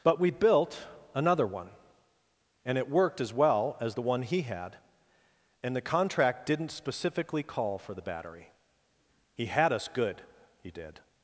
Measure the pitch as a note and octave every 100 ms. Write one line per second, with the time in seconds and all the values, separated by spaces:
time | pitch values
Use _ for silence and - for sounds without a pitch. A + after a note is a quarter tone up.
0 | E3 D#3+ F3+ - A3 F3+ E3+ - - -
1 | - C3+ D#3+ F3 G#2+ F#2+ F2+ - - _
2 | _ _ _ _ _ _ B2 C3 C3 D#3
3 | F#3 - A#2 A#2 D3+ G#2+ B2+ - A2+ G#2+
4 | A#2+ B2 A#2 F#3 B2+ F2+ F2+ - _ _
5 | _ _ _ _ _ _ B2 B2+ A#2+ E3
6 | F#3+ - C3 B2 - D3+ D#3+ - - -
7 | F3 E3+ D#3+ D#3 C#3+ - A2 G2 - F#2+
8 | F#2 E2 E2+ E2+ - _ _ _ _ _
9 | _ _ _ - A2+ C#3 C3 A2+ - -
10 | A2 F#2 - - _ _ F#2 E2+ D#2 D#2
11 | _ _